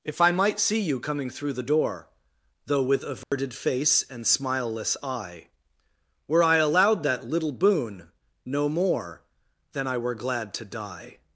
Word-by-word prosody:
If 150 +1 -7
I 175 0 +7
might 200 +4 +1
see 215 +1 +3
you 150 -10 -1
coming 140 0 -4
through 145 +3 -5
the 125 0 -5
door, 150 +5 0 0.6
Though 140 -1 +2
with 135 +1 +1
averted 135 -2 -5
face 135 +6 +3
and 120 -3 -11
smileless 130 -5 +1
eye, 105 - -7 0.8
Were 165 +3 +4
I 165 0 +6
allowed 180 +5 +4
that 130 -4 -1
little 160 -2 -1
boon, 125 - 0 0.3
no 145 +3 -1
more, 175 +5 -1 0.5
Then 135 - -3
I 130 -2 -2
were 120 0 -3
glad 120 -3 -4
to 115 - -7
die. 100 -4 -10
135 Hz, 160 wpm, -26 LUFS, 120-160 Hz, 0.8 s, I